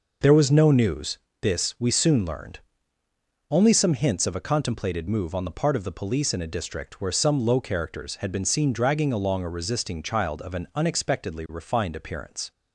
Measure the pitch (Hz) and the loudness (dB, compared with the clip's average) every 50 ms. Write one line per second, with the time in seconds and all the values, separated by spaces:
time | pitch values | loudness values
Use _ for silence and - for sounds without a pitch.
0 | _ _ _ _ - 139 147 156 151 123 143 151 156 151 143 123 117 98 73 73 | _ _ _ _ 6 8 8 8 8 6 6 6 8 8 6 6 4 2 0 -2
1 | - - - _ _ _ _ _ - 107 87 82 - - - _ 117 120 117 - | -6 -10 -10 _ _ _ _ _ -2 -2 0 0 -2 -6 -4 _ -2 0 0 2
2 | - 165 151 120 95 82 73 - - - - - _ _ _ _ _ _ _ _ | 4 4 4 4 2 -2 -6 -8 -10 -16 -18 -20 _ _ _ _ _ _ _ _
3 | _ _ _ _ _ _ _ _ _ _ 147 170 208 226 214 - - 180 156 - | _ _ _ _ _ _ _ _ _ _ 2 6 6 6 6 6 4 2 2 2
4 | 139 143 95 - - 101 87 92 - - 147 151 135 - 113 - - 95 85 85 | 2 0 0 0 -2 -2 -4 -4 -2 0 -2 0 0 -2 -4 -2 -4 -4 -4 -4
5 | 80 85 107 110 90 80 95 92 92 87 - - - 147 143 117 90 98 87 - | -4 -2 -2 -2 -2 -2 -4 -4 -6 -6 -6 -2 0 0 0 0 -4 -6 -8 -6
6 | 104 98 117 143 143 - - 90 85 80 80 85 78 - - 78 69 _ - _ | -4 -4 -2 -2 -2 -2 -4 -4 -6 -6 -6 -8 -8 -6 -10 -10 -10 _ -10 _
7 | 98 92 85 - - 151 147 139 113 117 123 131 - - 101 87 80 - - - | -6 -4 -2 0 0 2 2 2 2 2 0 0 0 -2 -4 -4 -4 -4 -8 -12
8 | - - - - - 98 92 98 95 - - 156 151 139 113 110 117 131 151 151 | -10 -10 -8 -6 -6 -4 -4 -4 -2 -2 0 0 0 0 0 2 0 0 2 0
9 | 156 143 123 104 98 98 95 95 90 85 87 85 85 92 117 - - - 87 80 | 0 0 0 0 0 0 0 0 -2 -4 -6 -6 -4 -4 -4 -4 -4 -6 -8 -8
10 | 80 - 113 110 95 80 76 78 82 87 90 90 87 - _ 147 160 170 - - | -6 -4 -2 -2 -2 -2 -4 -6 -8 -8 -6 -6 -8 -6 _ -2 -2 -2 -2 -4
11 | - - 139 - - 98 80 78 80 78 80 82 - - - 117 104 87 78 80 | -2 -2 -4 -4 -4 -8 -8 -8 -10 -8 -10 -12 -6 -2 -2 -2 -2 -2 -6 -10
12 | - - 87 76 52 - _ - - - _ _ _ _ | -10 -8 -10 -10 -10 -10 _ -12 -12 -12 _ _ _ _